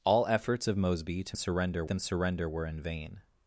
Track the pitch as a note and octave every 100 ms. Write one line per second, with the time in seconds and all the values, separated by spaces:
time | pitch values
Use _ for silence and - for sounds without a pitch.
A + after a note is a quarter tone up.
0 | F#2+ A2 G#2+ A2+ - A#2+ - G2+ F#2 F2
1 | D#2+ F2 F#2 - - F2+ F2+ E2+ D#2+ F#2+
2 | - F2 F#2 F2 E2 D#2+ D#2+ D#2+ E2 E2
3 | D#2 F2+ _ _